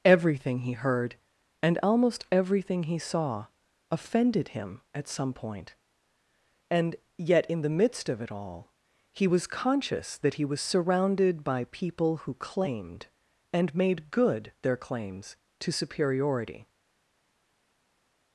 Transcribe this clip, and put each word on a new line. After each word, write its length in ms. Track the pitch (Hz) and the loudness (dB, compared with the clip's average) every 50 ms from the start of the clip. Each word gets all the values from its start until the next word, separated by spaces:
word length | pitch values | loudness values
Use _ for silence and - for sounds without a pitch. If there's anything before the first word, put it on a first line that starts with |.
| _ | _
Everything 560 | 185 185 175 170 165 147 135 - 139 127 127 | 8 8 8 8 2 0 0 -2 -2 -2 -2
he 120 | 123 123 | -2 -4
heard 440 | 123 113 123 135 127 123 120 120 - _ _ _ _ _ _ _ _ _ | -6 -2 0 0 2 2 0 -4 -6 _ _ _ _ _ _ _ _ _
and 160 | - 165 170 - - | 2 2 2 4 2
almost 420 | 196 226 240 247 240 226 - - _ | 4 4 4 4 2 0 -2 -2 _
everything 520 | 185 185 190 185 196 202 185 - 185 180 170 | 2 2 4 4 0 0 0 0 -2 -2 -2
he 140 | 151 170 | -2 -4
saw 480 | 160 - - - 170 160 139 113 104 113 - _ _ _ _ _ _ _ _ | -4 -4 -2 -2 -2 0 0 -2 -4 -6 -12 _ _ _ _ _ _ _ _
offended 580 | 165 - - - - 226 240 247 214 190 127 - | -6 -6 -4 0 2 4 4 4 2 2 -2 -2
him 320 | - 117 101 95 95 - _ _ - | -6 -8 -8 -8 -10 -14 _ _ -10
at 120 | 143 143 | -10 -8
some 240 | - - - 139 131 | -8 -6 -4 -4 -4
point. 440 | 127 - - 113 104 98 - - - _ _ _ _ _ _ _ _ _ _ _ _ _ _ _ _ _ _ _ | -4 -6 -8 -8 -8 -10 -12 -16 -20 _ _ _ _ _ _ _ _ _ _ _ _ _ _ _ _ _ _ _
And, 240 | 175 170 170 165 - - _ _ _ | 0 2 2 0 -4 -8 _ _ _
yet 280 | - 175 156 175 160 - - | -6 2 4 4 4 4 2
in 100 | 170 165 | -2 -2
the 80 | 147 151 | 0 0
midst 400 | 156 165 214 247 - - - - | 4 4 4 2 2 -2 -4 -4
of 100 | 131 107 | -4 -4
it 120 | 120 - | -6 -8
all, 420 | 107 101 101 95 87 82 - _ _ _ _ _ _ _ _ _ | -8 -10 -10 -10 -12 -14 -16 _ _ _ _ _ _ _ _ _
he 160 | _ - 202 | _ 0 2
was 200 | 190 175 180 - | 4 4 2 0
conscious 680 | - - - - 254 269 285 254 - - - - - - | -2 -8 -2 0 0 0 0 0 -2 -4 -4 -6 -10 -10
that 180 | - - 143 - | -2 -2 -2 0
he 100 | - 147 | 0 -2
was 160 | 139 147 135 | -2 -2 -6
surrounded 840 | - - - 185 170 180 180 185 190 196 196 185 190 185 175 156 143 | -4 0 0 0 2 2 2 2 2 2 2 2 2 2 2 0 -4
by 220 | 147 131 123 123 | -2 -2 -2 -4
people 520 | _ - - 190 170 - - 165 160 160 151 | _ -6 -6 -6 -6 -2 0 0 0 0 -2
who 160 | - - 127 | -6 -10 -10
claimed 760 | _ - - - 196 190 190 123 107 92 85 87 - - _ _ _ _ _ _ _ _ _ | _ -10 -8 -4 -4 -2 -2 -4 -6 -8 -12 -14 -16 -16 _ _ _ _ _ _ _ _ _
and 220 | - 175 180 170 139 | 0 0 0 2 2
made 360 | 175 185 190 185 165 156 - | 0 2 2 0 -2 -6 -4
good 420 | - 233 247 214 127 110 107 110 _ _ | 0 2 2 2 2 -2 -6 -12 _ _
their 160 | - 131 127 | 0 0 0
claims 580 | 120 - - 135 117 107 98 92 98 101 - - _ _ _ _ _ | 0 -4 -8 -6 -6 -6 -8 -10 -12 -14 -16 -20 _ _ _ _ _
to 140 | - - | -6 -4
superiority. 960 | 156 - 165 - - - 151 139 131 131 139 147 135 123 110 - - - 113 _ _ _ _ _ _ _ _ _ _ _ _ _ _ _ _ _ _ _ _ _ _ _ _ _ _ _ _ _ _ _ _ _ | -4 -4 -6 -6 -2 -2 0 0 2 0 0 0 0 -2 -4 -6 -12 -16 -20 _ _ _ _ _ _ _ _ _ _ _ _ _ _ _ _ _ _ _ _ _ _ _ _ _ _ _ _ _ _ _ _ _